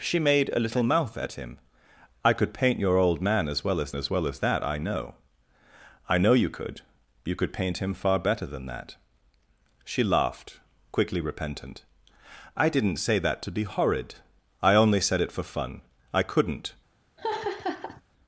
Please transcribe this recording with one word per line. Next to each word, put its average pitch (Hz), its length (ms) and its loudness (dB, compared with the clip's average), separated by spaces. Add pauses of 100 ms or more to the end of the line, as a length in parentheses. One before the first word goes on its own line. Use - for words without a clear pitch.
She - 160 -2
made 143 320 4
a - 100 0
little 127 220 0
mouth 135 340 0
at - 180 -6
him. 60 260 -10 (640)
"I 117 80 6
could 110 220 0
paint 127 240 2
your 92 180 4
old 87 240 4
man 98 260 2
as 73 160 -4
well 95 160 0
as 73 140 -4
as 69 160 -4
well 90 160 0
as 71 120 -4
that, 113 260 -2
I 76 140 -4
know." 80 380 -6 (920)
"I 90 100 4
know 101 140 6
you 117 180 4
could. - 300 -8 (460)
You 87 100 -2
could 87 160 -2
paint 92 280 -2
him 98 140 -2
far 95 240 0
better 95 280 -2
than 67 200 -10
that." 60 300 -12 (880)
She - 200 -2
laughed, 78 560 0 (300)
quickly 92 300 0
repentant. 73 640 -8 (720)
"I 156 140 0
didn't 107 260 2
say 107 240 0
that 82 220 0
to 95 100 -8
be 101 120 -2
horrid. 98 520 -2 (480)
I 95 100 6
only 107 280 6
said 90 180 0
it 82 140 0
for 87 100 -4
fun. 67 380 -6 (320)
I 92 100 2
couldn't." - 520 -2 (1500)